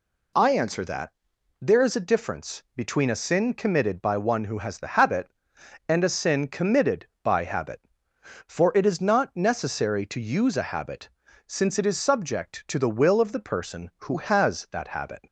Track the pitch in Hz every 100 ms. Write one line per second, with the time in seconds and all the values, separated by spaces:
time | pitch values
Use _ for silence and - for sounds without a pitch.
0 | _ _ _ 170 240 247 113 - 90 69
1 | 76 _ _ _ _ _ 135 226 254 240
2 | 175 226 - 78 - - _ - 117 143
3 | 135 110 - 180 233 240 226 165 107 92
4 | 107 104 104 113 104 107 104 - - -
5 | 254 92 - _ _ _ - - - 165
6 | 180 - 175 143 143 - 180 269 175 87
7 | - _ 113 90 85 95 78 - _ _
8 | _ _ - - _ - 175 202 196 170
9 | 190 226 269 180 202 247 143 - 107 104
10 | 101 123 107 156 254 143 85 82 71 69
11 | - _ _ - _ - 196 190 202 185
12 | - 269 156 101 - - - 147 123 110
13 | 151 214 214 233 - 95 - 87 90 _
14 | - 135 - 202 147 87 - 85 76 76
15 | 71 - _